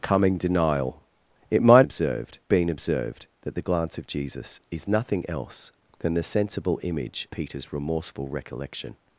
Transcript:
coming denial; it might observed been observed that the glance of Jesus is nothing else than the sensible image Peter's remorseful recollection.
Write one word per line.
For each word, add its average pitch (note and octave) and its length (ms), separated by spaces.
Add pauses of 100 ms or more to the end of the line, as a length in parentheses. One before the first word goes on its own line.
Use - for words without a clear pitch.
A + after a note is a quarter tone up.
coming G2 360
denial; D#2+ 640 (480)
it - 100
might A#2+ 240
observed B1+ 680
been F2 200
observed C#2 580 (160)
that - 120
the F2 140
glance E2 320
of D2+ 80
Jesus C#2 540 (100)
is D#2+ 160
nothing G#2 420
else - 440 (260)
than E2+ 140
the E2 100
sensible G2+ 600
image D2+ 480
Peter's C#2 420
remorseful D2 560
recollection. C2+ 680 (240)